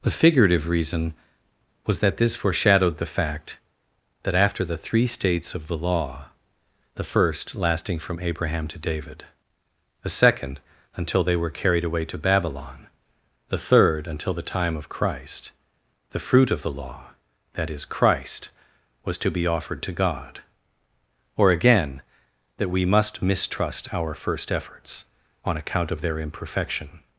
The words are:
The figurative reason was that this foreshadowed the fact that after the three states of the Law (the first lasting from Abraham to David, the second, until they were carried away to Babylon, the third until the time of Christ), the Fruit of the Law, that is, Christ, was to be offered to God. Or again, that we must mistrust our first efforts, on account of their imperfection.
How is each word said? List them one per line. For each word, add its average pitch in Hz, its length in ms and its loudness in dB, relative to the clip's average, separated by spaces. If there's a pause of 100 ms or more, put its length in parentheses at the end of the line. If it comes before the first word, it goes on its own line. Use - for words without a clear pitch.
The - 80 2
figurative 98 560 4
reason 82 460 -2 (720)
was 101 140 0
that 98 180 2
this 117 180 2
foreshadowed 92 640 4
the - 140 -4
fact 78 480 -4 (640)
that 90 100 -2
after 95 320 2
the 82 120 -4
three 113 280 0
states 90 480 0
of 78 140 -8
the 85 100 -2
Law 76 520 -2 (680)
(the - 80 -6
first - 500 0
lasting 85 460 0
from 85 200 -8
Abraham 82 500 -2
to 78 100 -12
David, 78 460 -6 (760)
the 95 80 -6
second, 80 500 2 (360)
until 92 280 0
they 87 120 2
were 85 160 -2
carried 87 320 0
away 82 220 -2
to 80 120 -10
Babylon, 76 680 0 (640)
the - 100 -2
third 82 480 4
until 82 260 -4
the 82 100 -4
time 87 320 -2
of 76 140 -6
Christ), - 640 -6 (600)
the - 80 -4
Fruit 131 300 4
of 82 120 -2
the 76 100 -2
Law, 67 360 -10 (480)
that 80 140 -2
is, 76 140 -6
Christ, - 640 0 (560)
was 90 140 -4
to 98 120 0
be 85 160 -2
offered 82 360 -2
to 92 100 -6
God. 85 480 -2 (960)
Or 98 160 6
again, 85 480 2 (560)
that 98 140 -2
we 92 160 2
must 104 360 2
mistrust - 680 -2
our 82 220 -4
first - 360 -4
efforts, - 540 -6 (400)
on 82 140 0
account 85 340 -2
of 80 80 -4
their 80 180 -2
imperfection. 78 840 -6 (200)